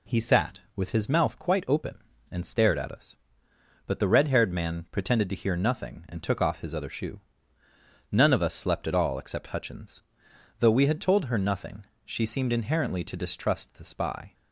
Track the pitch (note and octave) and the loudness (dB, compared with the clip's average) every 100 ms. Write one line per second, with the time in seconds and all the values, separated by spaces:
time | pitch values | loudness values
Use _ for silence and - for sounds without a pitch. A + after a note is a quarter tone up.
0 | - A2+ - A#2+ D#2 - _ - F#2+ A#2 | -2 -2 4 2 2 -12 _ -6 -2 0
1 | G2+ D#3+ C3+ - - F#3+ - D3+ - - | 0 0 0 -2 -2 0 2 -2 -2 -12
2 | _ _ _ F2+ F2 - A2 C#2+ C#2 - | _ _ _ -6 -4 2 4 4 -4 -10
3 | - - _ _ _ _ _ _ - F#2+ | -16 -20 _ _ _ _ _ _ -6 0
4 | F#2+ A#2 D3+ C3 G#2 F2 E2 E2+ E2 - | 4 4 6 4 4 0 -2 -4 -4 -6
5 | - A#2+ G2 F#2+ G2 F2 G#2 B2 - - | 0 0 2 -2 -2 0 0 -2 -8 -12
6 | E2+ E2+ - - E2 - E2 D2+ C#2+ - | -12 -8 -4 0 0 -2 -6 -6 -6 -8
7 | E2+ G2+ _ _ _ _ _ _ _ _ | -8 -10 _ _ _ _ _ _ _ _
8 | _ G#2 D3+ A#2 E2 - F#2+ E2+ - F2 | _ 2 4 4 2 0 0 0 0 0
9 | D#2 C2+ - C#2+ - F2 - - - - | 0 -2 -6 -10 -6 -8 -8 -14 -14 -18
10 | _ _ _ - _ _ A#2 A#2 C#3 D#3 | _ _ _ -20 _ _ 4 6 2 2
11 | - G3+ C3+ A2+ F#2+ G2 F2 F#2 - _ | 2 2 2 0 0 -2 -6 -14 -18 _
12 | - - A2+ - B2+ A#2 G#2 D#3+ C3 F2+ | -12 -2 -2 0 0 -2 0 -2 0 -4
13 | E2+ F2+ - - - F#2+ - - - - | -4 -4 -4 -2 -2 -2 -4 -10 -12 -4
14 | E2+ - F#2+ _ _ | -4 -4 -12 _ _